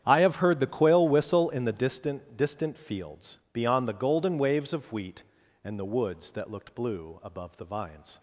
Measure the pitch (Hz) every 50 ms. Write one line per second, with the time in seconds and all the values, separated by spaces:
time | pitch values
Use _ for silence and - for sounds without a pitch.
0 | _ - 139 156 180 190 156 - 185 175 170 143 135 127 - - 156 156 165 180
1 | 170 156 143 147 143 - - 170 170 160 - 131 123 117 110 - 127 131 - -
2 | - 151 139 139 - - 117 107 139 143 - - 160 156 - - - - 107 95
3 | 87 76 78 - - - - _ _ _ _ 117 117 117 123 131 127 117 101 101
4 | 127 135 156 160 156 190 175 147 139 135 143 151 143 - 175 151 - - 113 107
5 | 95 92 - - - _ _ _ _ _ _ _ _ 104 107 101 98 98 107 127
6 | 117 98 87 78 - - - 107 - - 104 98 _ - _ - 120 120 107 87
7 | 80 80 82 90 - 98 85 92 90 87 _ - - 87 101 107 101 82 78 76
8 | 73 - - _